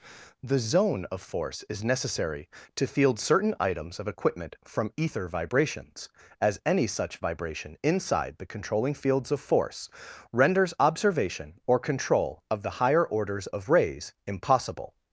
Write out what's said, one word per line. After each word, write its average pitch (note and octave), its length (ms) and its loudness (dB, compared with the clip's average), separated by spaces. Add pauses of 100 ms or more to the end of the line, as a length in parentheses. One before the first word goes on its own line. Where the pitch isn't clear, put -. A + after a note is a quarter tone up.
(400)
The C3 160 0
zone B2 540 2
of F#2 100 -6
force D#2 480 -6
is G#2 140 -6
necessary G#2 680 -2 (240)
to C3+ 140 0
field C3+ 320 4
certain G3 400 2
items E2+ 400 -2
of G2 80 -6
equipment F2 480 -4 (100)
from - 320 -4
ether D3+ 300 -4
vibrations; F2 840 -4 (320)
as G#2+ 240 2
any D#3+ 220 2
such - 300 -6
vibration E2 680 -6
inside F2 560 0
the F#2+ 80 -10
controlling A2+ 480 -2
fields C3+ 360 0
of C#3+ 80 0
force - 520 0 (420)
renders F3 460 4
observation C#3 880 2
or B2 100 6
control B2 720 0
of G#2 140 0
the G#2 180 -4
higher D3 260 4
orders G2+ 420 -2
of G2+ 200 -6
rays A2 460 2 (120)
impossible." G2+ 680 -2 (180)